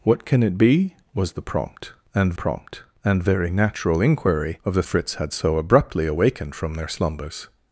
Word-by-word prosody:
"What 115 +2 +2
can 130 -5 +3
it 95 -5 0
be?" 160 - +4 0.2
was 95 -4 -2
the - - -9
prompt - - -7 0.2
and 95 -3 +2
prompt 90 +1 -7 0.2
and 100 -3 +2
very 95 -2 +1
natural 95 -4 +1
inquiry 80 - +1
of 100 - -1
the 95 - +3
Fritz - - -2
had - - -6
so 80 0 0
abruptly 80 0 +3
awakened 75 -2 0
from 80 -1 -6
their 80 -2 -7
slumbers. 75 +1 -5
90 Hz, 180 wpm, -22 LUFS, 80-105 Hz, 0.2 s, be